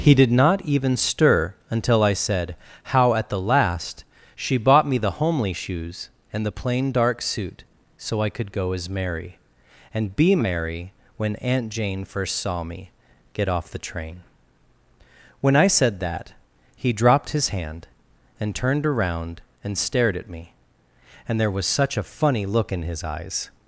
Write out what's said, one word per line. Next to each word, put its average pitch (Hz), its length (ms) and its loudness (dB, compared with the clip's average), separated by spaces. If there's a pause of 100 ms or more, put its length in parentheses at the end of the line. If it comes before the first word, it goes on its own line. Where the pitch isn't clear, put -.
He 147 140 8
did 123 160 6
not 147 340 4
even 135 320 0
stir 92 560 2 (160)
until 113 320 2
I 104 120 4
said 87 420 -2 (300)
how 127 280 4
at 110 160 -2
the 101 100 -2
last 98 640 0 (340)
she - 200 -2
bought 139 300 4
me 135 100 0
the 101 220 -2
homely 143 340 0
shoes 85 540 -8 (260)
and 107 140 -2
the 101 60 -4
plain 127 400 -2
dark 120 280 2
suit - 440 -8 (320)
so - 240 -4
I 107 80 0
could 104 240 -6
go 92 180 -2
as 90 180 -6
Mary, 90 500 -6 (540)
and 107 220 -2
be 180 220 4
Mary 87 560 -2 (240)
when 107 240 -2
Aunt 123 300 -2
Jane 98 340 -4
first - 360 -6
saw 87 220 -2
me 90 280 -10 (420)
get 98 160 0
off 87 220 -2
the - 80 -8
train. 82 400 -8 (1200)
When 139 160 4
I 165 100 6
said 117 320 2
that, 85 300 -6 (480)
he 123 160 0
dropped 120 380 4
his 151 180 -2
hand 82 400 -6 (500)
and 104 160 -2
turned 143 320 0
around 85 540 -2 (240)
and 104 120 -2
stared 117 380 0
at 92 160 -8
me. 82 220 -14 (720)
And 110 140 0
there 107 100 2
was 95 160 -2
such - 300 0
a 98 80 -2
funny 127 400 0
look 107 260 0
in 90 120 -2
his 82 200 -6
eyes. 82 460 -8 (180)